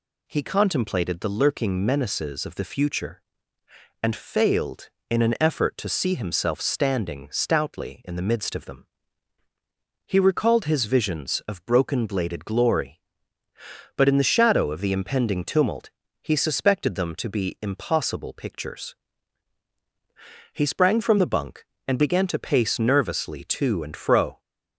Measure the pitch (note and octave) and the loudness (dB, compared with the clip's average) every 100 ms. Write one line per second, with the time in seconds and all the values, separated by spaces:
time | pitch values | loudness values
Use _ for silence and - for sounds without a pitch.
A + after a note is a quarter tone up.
0 | _ _ _ D3+ - G3 G#3 D3 A2 F#2 | _ _ _ -4 -2 2 2 2 0 0
1 | F2 F2 G2 G#2 C#3+ - G#2+ F#2 G#2 D3 | 0 -2 -2 2 2 2 0 2 0 0
2 | A#2 - D2 C#2 F2 - - - C#3+ - | -2 -4 -6 -6 -8 -6 -6 -2 -2 -2
3 | - - _ _ _ _ _ - - _ | -8 -12 _ _ _ _ _ -20 -20 _
4 | A2+ A2+ - G#3+ G#3+ G2+ D2 - - _ | -4 -4 -4 0 2 2 -2 -8 -18 _
5 | _ A#2 A2+ A#2 D#3 - E2 - F#2+ - | _ 2 2 2 0 2 -2 -2 -8 -4
6 | F#3 E3 F#2+ - E2+ D#2 - - C#3 C3 | -2 -2 -2 -2 -2 -2 -6 -2 0 0
7 | F#2 C#2+ C#2+ - - D#3 D3+ - C2 C2 | -2 -6 -8 -8 0 0 0 -6 -8 -10
8 | - F2 F#2+ A2+ - E2+ - C2+ _ _ | -8 -4 -2 -2 -2 -8 -8 -16 _ _
9 | _ _ _ _ _ _ _ _ _ _ | _ _ _ _ _ _ _ _ _ _
10 | _ F#3+ F#3+ F3+ A3+ A#3 D3+ D3+ G#2+ B2+ | _ 4 4 2 2 2 2 0 2 2
11 | G#2 E2 C2+ - - G2 - A#2+ C3+ C3 | 2 -4 -4 -6 -6 -10 2 2 4 -2
12 | A2 G2 E2+ E2+ - A2 A#2+ F2+ C#2 - | 0 -2 -2 -4 -2 2 4 2 -2 -12
13 | _ _ _ _ _ _ - - - - | _ _ _ _ _ _ -20 -20 -14 2
14 | C#3 C#3 C3+ - A#3 C#3+ D2+ D#2 G2 F#2+ | 4 4 2 4 4 4 0 -2 -2 -2
15 | F#2+ C3+ A#2 F2+ F2 D#3 B2 C#2+ - _ | 0 -2 0 -2 0 2 2 -2 -12 _
16 | _ _ - D3+ - - - G3 A#2+ F#2 | _ _ -4 -2 -2 0 2 2 -2 -2
17 | E2+ D#2+ A2 G#2 F#2+ - G#2 F#2+ - D#3+ | -4 -4 -4 -2 -2 -4 -6 -6 0 0
18 | - E2 C#2+ - G2+ - - - - - | 0 -6 -8 -10 -12 -8 -10 -10 -14 -16
19 | _ _ _ _ _ _ _ _ _ _ | _ _ _ _ _ _ _ _ _ _
20 | _ _ - - - - D3 - F#3 A3 | _ _ -20 -20 -18 -2 -2 2 2 4
21 | - G#3 D#3+ E2+ C#2+ - _ _ - B2+ | 4 2 4 0 -2 -12 _ _ -4 0
22 | D3 F3+ F#3+ C#3+ - C3+ A2 - A2+ C#3+ | 2 2 0 -2 2 2 2 0 2 4
23 | F#2 E2 - D2 - - C3+ F#2 D2+ - | 2 -4 -6 -10 -8 -2 0 0 -2 -6
24 | - A#2 D#2 - _ _ _ | 2 4 2 -6 _ _ _